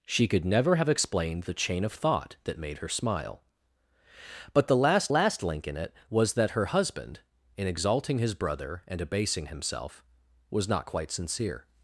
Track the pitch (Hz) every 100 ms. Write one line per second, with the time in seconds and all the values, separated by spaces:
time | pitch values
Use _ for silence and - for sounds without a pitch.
0 | - - 113 95 87 107 139 170 156 147
1 | - 95 82 85 92 90 - 90 90 -
2 | 156 110 - - - 85 76 76 - -
3 | 117 92 57 - _ _ _ _ _ _
4 | _ - - - - 143 135 127 143 190
5 | - 147 208 - 90 78 73 73 85 -
6 | _ 110 110 - 110 117 98 180 185 -
7 | 60 73 _ _ _ - 95 82 98 123
8 | - 131 117 101 82 76 69 87 - 87
9 | 82 98 104 - 73 78 - 58 62 -
10 | _ _ _ _ _ 107 98 95 - 85
11 | 80 - 85 - 107 62 _ _